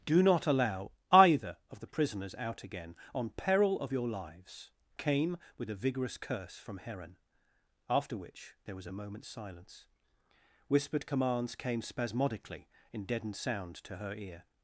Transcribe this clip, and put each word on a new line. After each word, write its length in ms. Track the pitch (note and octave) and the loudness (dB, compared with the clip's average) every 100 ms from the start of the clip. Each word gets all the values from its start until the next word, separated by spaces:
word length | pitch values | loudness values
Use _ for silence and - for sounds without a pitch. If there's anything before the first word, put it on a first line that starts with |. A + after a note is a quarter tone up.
"Do 180 | - E3 | 6 6
not 240 | F#3+ F3 E3 | 6 4 4
allow 440 | C3+ A#2+ F#2+ G2+ _ _ | 2 2 -2 -8 _ _
either 460 | F#3 F#3+ D3+ F#2+ - _ | 10 10 8 0 -10 _
of 100 | - | -14
the 80 | - | -8
prisoners 460 | - C#3+ G2+ F#2+ | 0 0 0 -8
out 280 | F#2+ A#2 A#2 | -6 -6 -6
again, 320 | F#2+ F#2 E2 E2+ - | -10 -10 -10 -14 -8
on 160 | - A#2 | -4 -4
peril 500 | - - F#3+ G3+ G3 | -4 2 4 4 2
of 140 | C#3 | -2
your 160 | C3 A#2+ | -2 -2
lives!" 640 | G#2 E2 E2+ F#2 - - _ _ - | -4 -8 -14 -18 -18 -20 _ _ -4
came 400 | D3+ C#3+ E3 F3 - - | 0 2 0 -4 -10 -8
with 100 | G#2+ | -6
a 40 | |
vigorous 440 | G2+ B2+ B2+ B2+ - | -2 -2 0 -4 -6
curse 400 | - A2 F2 - | -6 -6 -6 -14
from 200 | - G2 | -12 -10
Heron. 400 | - G2 E2+ F2+ _ _ _ _ _ _ - | -8 -10 -10 -16 _ _ _ _ _ _ -2
After 280 | B2+ - G#2+ | -2 -2 -10
which 380 | F2 - - _ | -10 -14 -20 _
there 120 | - F#2+ | -12 -10
was 100 | F#2 | -8
a 60 | |
moment's 360 | F#2+ G#2 G2+ - | -8 -8 -10 -12
silence; 600 | - G#2 F2 F2+ - _ _ _ _ _ _ _ _ _ | -10 -10 -12 -16 -20 _ _ _ _ _ _ _ _ _
whispered 380 | C#3 - D3+ - | 2 4 -4 0
commands 500 | C3+ C3 B2 A#2+ - | 0 2 2 -2 -4
came 260 | B2+ A#2 | -2 -2
spasmodically 880 | - - A#2+ A2+ C#3 A2 - D#2+ - _ _ | -4 -4 -2 2 0 0 -8 -14 -14 _ _
in 120 | G#2+ | -8
deadened 320 | G2 A#2 A2 - | -4 -2 -2 -4
sound 400 | C3+ G#2+ F2+ E2+ | -4 -4 -4 -10
to 200 | - F#2 | -12 -8
her 180 | G#2 | -6
ear. 320 | G#2+ G2 E2+ _ _ | -8 -10 -12 _ _